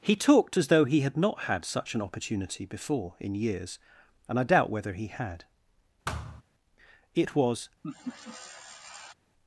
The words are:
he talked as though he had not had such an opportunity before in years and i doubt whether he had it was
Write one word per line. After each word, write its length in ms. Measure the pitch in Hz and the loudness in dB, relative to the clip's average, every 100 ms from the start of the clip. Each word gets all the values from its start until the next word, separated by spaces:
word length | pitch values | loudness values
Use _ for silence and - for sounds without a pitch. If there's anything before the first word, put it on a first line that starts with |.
he 140 | - | 2
talked 420 | 208 - 277 - 190 | 2 8 6 6 0
as 120 | 147 | 4
though 180 | 160 139 | 6 6
he 160 | 151 | 4
had 160 | 135 156 | 2 2
not 240 | 202 - | 0 0
had 240 | - 95 - | -4 -4 -2
such 280 | - - | -6 -4
an 60 | 117 | -4
opportunity 640 | 98 - - 107 92 - | -4 -8 -6 -4 -4 -8
before 520 | 95 104 - 139 87 - | -10 -10 -4 -4 -4 -10
in 140 | 95 | -6
years 440 | 101 113 90 92 - _ - _ _ - | -2 -2 -4 -8 -14 _ -20 _ _ -4
and 120 | 120 | -4
i 40 | |
doubt 260 | 123 180 - | 4 4 4
whether 240 | 107 104 | -4 -6
he 140 | 92 107 | -8 -10
had 360 | - 113 85 - _ _ _ _ _ - - - - _ _ _ _ _ _ _ | -8 -8 -10 -18 _ _ _ _ _ -8 -8 -10 -16 _ _ _ _ _ _ _
it 220 | 175 143 147 | -2 0 2
was 340 | 123 117 - _ 156 - 247 - 226 - - - - - - - - - _ _ | 2 0 -8 _ -16 -12 -14 -14 -18 -18 -18 -20 -20 -20 -20 -20 -20 -20 _ _